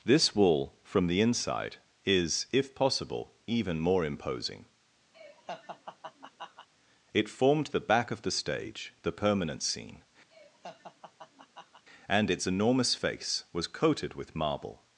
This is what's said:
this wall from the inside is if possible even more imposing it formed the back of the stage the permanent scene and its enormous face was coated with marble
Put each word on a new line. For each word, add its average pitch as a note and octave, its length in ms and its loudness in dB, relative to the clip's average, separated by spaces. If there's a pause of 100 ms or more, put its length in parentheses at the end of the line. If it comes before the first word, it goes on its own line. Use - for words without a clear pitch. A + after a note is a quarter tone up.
this C#3 300 4
wall E2+ 480 4
from F#2 240 0
the F2 160 2
inside C#2 560 -2 (280)
is F2 460 0
if C3+ 220 0
possible D#2+ 600 -4 (120)
even F#2+ 340 -2
more F2 240 2
imposing B1+ 640 -6 (2500)
it G#2+ 160 2
formed C#3+ 380 2
the F#2+ 120 -4
back A2+ 320 2
of - 120 -8
the F#2 80 -2
stage - 640 -6 (100)
the E2+ 100 -2
permanent F#2+ 500 0
scene - 400 -8 (2000)
and G2+ 220 4
its F2 160 2
enormous A2+ 480 2
face - 580 -4
was E2+ 140 -2
coated - 480 0
with - 220 -12
marble C#2+ 480 -4 (140)